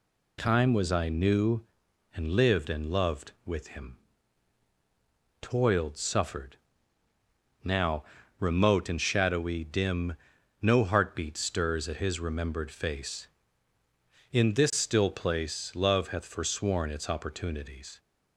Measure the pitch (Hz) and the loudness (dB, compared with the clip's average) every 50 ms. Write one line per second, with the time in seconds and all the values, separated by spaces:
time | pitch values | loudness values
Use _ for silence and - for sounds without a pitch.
0 | _ _ _ _ _ _ _ - - 117 113 120 123 127 120 104 95 85 90 85 | _ _ _ _ _ _ _ -4 0 4 4 4 6 4 4 2 2 2 2 0
1 | 82 82 80 80 92 98 101 101 104 113 117 113 - _ _ _ _ _ _ _ | 0 0 0 2 2 4 4 4 4 2 0 -2 -4 _ _ _ _ _ _ _
2 | _ _ _ 87 80 78 87 107 131 123 104 87 78 80 82 78 78 76 87 98 | _ _ _ -6 -4 0 2 4 4 4 4 2 0 -4 -4 -4 -4 -2 0 0
3 | 92 85 78 73 - - _ _ _ 87 85 - - - - - 67 65 62 _ | 0 0 -2 -4 -10 -20 _ _ _ -6 -6 -6 -6 -10 -14 -14 -14 -14 -16 _
4 | _ _ _ _ _ _ _ _ _ _ _ _ _ _ _ _ _ _ _ _ | _ _ _ _ _ _ _ _ _ _ _ _ _ _ _ _ _ _ _ _
5 | _ _ _ _ _ _ _ _ - - - 123 127 117 98 87 80 76 73 - | _ _ _ _ _ _ _ _ -10 -4 0 2 4 4 4 4 0 -2 -6 -8
6 | - - - 110 87 - - 71 71 69 - _ _ _ _ _ _ _ _ _ | -8 -2 0 0 0 0 -6 -10 -12 -12 -20 _ _ _ _ _ _ _ _ _
7 | _ _ _ _ _ _ _ _ _ _ _ _ - 90 95 95 90 82 78 78 | _ _ _ _ _ _ _ _ _ _ _ _ -4 -2 0 2 2 0 0 -2
8 | - - - - - _ _ _ 98 87 82 90 101 107 104 90 - - 87 78 | -6 -14 -20 -20 -20 _ _ _ 0 0 4 4 6 6 4 4 2 -2 -4 -2
9 | - - - 101 95 90 87 85 85 85 85 82 80 78 - 95 95 95 90 90 | -2 -2 0 0 0 2 0 -2 -2 -4 -4 -4 -6 -4 -2 -2 0 0 0 -2
10 | 87 87 85 - _ _ _ _ _ _ _ _ - 107 120 127 110 87 110 104 | -2 -4 -6 -10 _ _ _ _ _ _ _ _ 2 4 4 4 4 4 4 2
11 | 95 - - - 82 78 76 - - - - 98 85 82 82 80 78 85 78 - | 2 2 -2 -8 -8 -6 -6 -8 -8 -4 -2 -2 0 0 0 -2 -4 -6 -6 -2
12 | 101 95 87 80 85 82 80 80 85 82 78 85 78 - - - - 82 73 69 | -2 -2 -2 -2 -4 -4 -4 -2 -4 -4 -4 -4 -6 -8 -8 -6 -6 -4 -4 -6
13 | 69 - - - - _ _ _ _ _ _ _ _ _ _ _ _ _ _ _ | -8 -10 -12 -12 -14 _ _ _ _ _ _ _ _ _ _ _ _ _ _ _
14 | _ _ _ _ _ _ - 123 113 110 101 131 151 - - - - - - 110 | _ _ _ _ _ _ 2 4 4 4 4 2 2 2 2 -2 -2 2 4 4
15 | 101 92 - - - 90 82 82 80 78 - - - - - 87 95 98 98 95 | 4 4 0 -2 -2 0 0 0 -2 -4 -6 -10 -10 -10 -4 0 2 4 4 2
16 | 90 - - 82 - - - - 82 - - - 104 101 95 87 80 76 73 76 | 0 -2 -8 -8 -8 -8 -8 -6 -4 -4 -4 -2 -2 0 0 0 -2 -4 -6 -6
17 | - - 82 78 - 73 - - - 87 78 73 71 67 67 69 71 - - - | -4 -6 -6 -4 -6 -10 -8 -6 -6 -6 -6 -8 -10 -12 -16 -18 -18 -20 -20 -20
18 | _ _ _ _ _ _ _ | _ _ _ _ _ _ _